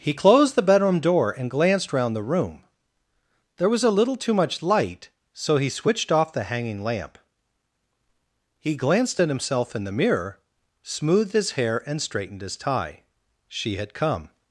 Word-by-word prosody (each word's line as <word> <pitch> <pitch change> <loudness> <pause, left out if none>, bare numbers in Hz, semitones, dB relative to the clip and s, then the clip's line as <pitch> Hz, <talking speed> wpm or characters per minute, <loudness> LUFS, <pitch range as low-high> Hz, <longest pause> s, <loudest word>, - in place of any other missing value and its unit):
He 150 -2 -2
closed 260 - +6
the 245 -5 +2
bedroom 195 -3 +5
door 170 +1 +3
and 125 -1 -7
glanced 185 +6 +2
round 125 -5 0
the 110 +2 -6
room. 100 - -2 0.9
There 180 - +2
was 235 +3 +1
a 235 - +5
little 225 +6 +2
too 230 -1 -2
much 180 -6 0
light, 160 - 0 0.2
so 155 -2 0
he 135 -1 0
switched 220 - -1
off 160 -1 +3
the 135 -8 -4
hanging 115 -1 -5
lamp. 115 -9 -5 1.4
He 155 -1 -3
glanced 185 - +1
at 175 -3 +4
himself 125 -3 -3
in 105 -4 -5
the 100 +2 -7
mirror, 100 0 0 0.4
smoothed 195 +7 0
his 215 -2 +1
hair 115 -2 -1
and 150 +2 -5
straightened 100 -9 -6
his 95 -2 -8
tie. - - -4 0.4
She 105 -4 -5
had 105 0 -9
come. 150 - -3
150 Hz, 170 wpm, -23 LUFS, 115-195 Hz, 1.4 s, closed